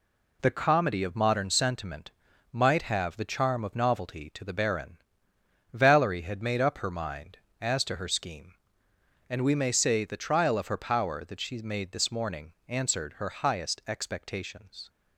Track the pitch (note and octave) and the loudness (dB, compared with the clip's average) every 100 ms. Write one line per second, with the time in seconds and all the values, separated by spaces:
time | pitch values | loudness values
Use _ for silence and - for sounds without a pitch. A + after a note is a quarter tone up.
0 | _ _ _ _ C3 - - D#3+ E3+ G#2 | _ _ _ _ 0 2 2 2 2 -2
1 | F#2 F2+ G#2+ G#2 G2 - C3 B2+ G2 D#2 | -2 2 2 2 0 0 0 -2 -8 -10
2 | - _ _ _ _ A#2 B2+ D#3+ - G2+ | -14 _ _ _ _ 2 4 4 2 0
3 | F2 F#2+ G#2+ - C3 B2 G#2 A#2 B2 A#2 | 0 -4 -6 0 0 0 -4 0 2 2
4 | F2+ D#2+ D2+ - F#2 F2+ G#2+ F2 C2 E2 | -4 -10 -12 -12 -6 -2 0 0 -6 -16
5 | _ _ _ _ _ _ _ A2+ C3 D3+ | _ _ _ _ _ _ _ 6 8 8
6 | A#2+ F2+ E2+ G2 A#2 B2 C3 - G2 F2 | 6 0 -4 -4 -2 2 0 0 -6 -4
7 | D#2 C#2 E2+ - _ _ A2+ C3+ - F2+ | -6 -8 -12 -20 _ _ -2 0 -2 -4
8 | F2+ - F#2 D2+ E2+ _ _ _ _ _ | -4 -4 -6 -14 -18 _ _ _ _ _
9 | _ _ _ B2+ C3 D3 B2+ A#2+ C3+ A2 | _ _ _ 0 2 2 2 2 4 2
10 | G#2 G#2 - D#3 D#3+ G#2+ - G2+ - A#2+ | 0 -8 0 2 4 2 -2 -6 0 0
11 | F#2 D2+ F2 G2 - A#2+ A2 G#2 F#2 A2+ | 0 -4 -8 -10 -8 -8 -4 -4 -4 -4
12 | - A#2 A2 D#2+ D#2+ _ - B2 C3 F#2 | -2 -2 -4 -6 -12 _ -6 -2 0 -2
13 | D2+ - G2 - C#3+ G2+ E2 - - A2 | -4 -6 -8 -2 0 0 -4 -6 -6 -8
14 | - F2+ - G2+ F2+ G#2 G#2 - - _ | -6 -8 -6 -8 -8 -14 -18 -18 -18 _
15 | _ | _